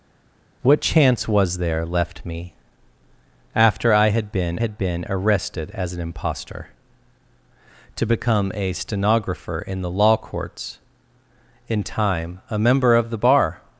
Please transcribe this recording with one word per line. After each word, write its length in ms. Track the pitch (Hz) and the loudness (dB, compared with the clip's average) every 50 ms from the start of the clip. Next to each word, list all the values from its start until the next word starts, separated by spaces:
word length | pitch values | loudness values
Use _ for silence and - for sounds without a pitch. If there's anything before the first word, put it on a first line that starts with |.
| _ _ _ _ _ _ _ _ _ _ _ _ | _ _ _ _ _ _ _ _ _ _ _ _
What 200 | - 123 147 151 | 4 4 4 4
chance 440 | - - - 160 143 131 123 - - | 2 0 4 4 4 4 4 2 -2
was 300 | 113 107 104 98 87 90 | 0 2 2 2 2 0
there 300 | 90 87 85 80 80 82 | -2 0 0 0 0 -2
left 400 | 82 87 87 85 - - - - | 0 0 0 0 0 -4 -12 -10
me, 260 | 87 82 82 87 87 _ _ _ _ _ _ _ _ _ _ _ _ _ _ _ _ _ _ _ _ _ | -8 -8 -8 -8 -10 _ _ _ _ _ _ _ _ _ _ _ _ _ _ _ _ _ _ _ _ _
after 400 | 117 113 110 - - - 117 107 | 4 4 4 2 2 2 4 4
I 160 | 104 107 107 | 4 4 4
had 200 | 101 117 107 101 | 2 0 -2 -2
been 280 | - 98 90 85 85 | -2 -2 0 0 0
had 200 | - 117 113 104 | -2 -2 -4 -2
been 280 | - 98 90 87 85 87 | -4 -2 -2 -2 -4 -4
arrested 640 | - 98 92 95 107 104 95 - - - 87 78 - | -4 -4 0 2 2 2 2 0 -6 -6 -8 -8 -6
as 220 | - - 92 87 87 | -4 -6 -4 -4 -4
an 60 | 87 | -4
impostor, 720 | 85 82 85 - - 82 73 - - - - - 80 - - _ _ _ _ _ _ _ _ _ _ _ _ _ _ _ _ _ _ _ - - - - - | -6 -6 -6 -4 -4 -4 -4 -4 -10 -12 -12 -12 -12 -14 -18 _ _ _ _ _ _ _ _ _ _ _ _ _ _ _ _ _ _ _ -20 -20 -20 -20 -6
to 120 | - 117 | -6 0
become 440 | 104 117 104 - 123 113 104 98 98 - | 0 0 0 2 0 2 2 0 0 -2
a 180 | 104 98 95 92 | -4 -4 -4 -4
stenographer 840 | - - - 107 98 101 104 113 117 98 - 90 - - - 85 80 - | -6 -6 -6 -4 0 2 2 2 2 0 -4 -6 -6 -6 -6 -6 -6 -4
in 140 | - 95 95 | -6 -6 -6
the 80 | 90 87 | -4 -4
law 260 | 90 98 104 110 110 | 0 2 4 4 2
courts 600 | 107 - - - 85 82 85 _ - - - - _ _ _ _ _ _ _ _ _ _ _ _ _ _ _ _ _ _ - | 2 -2 -8 -8 -8 -8 -8 _ -14 -16 -16 -16 _ _ _ _ _ _ _ _ _ _ _ _ _ _ _ _ _ _ -4
in 140 | 113 104 101 | -4 -4 -4
time, 560 | - - - 107 101 92 82 82 85 90 90 _ - | -4 -4 -2 0 0 0 -2 -4 -6 -10 -14 _ -6
a 80 | 110 | -4
member 380 | 104 107 120 131 139 127 123 117 | 0 2 2 2 4 4 4 4
of 160 | 120 117 113 | 4 2 0
the 60 | 117 | -4
bar? 420 | 107 117 123 139 139 98 82 82 - _ _ _ | 0 2 2 4 4 2 0 -4 -8 _ _ _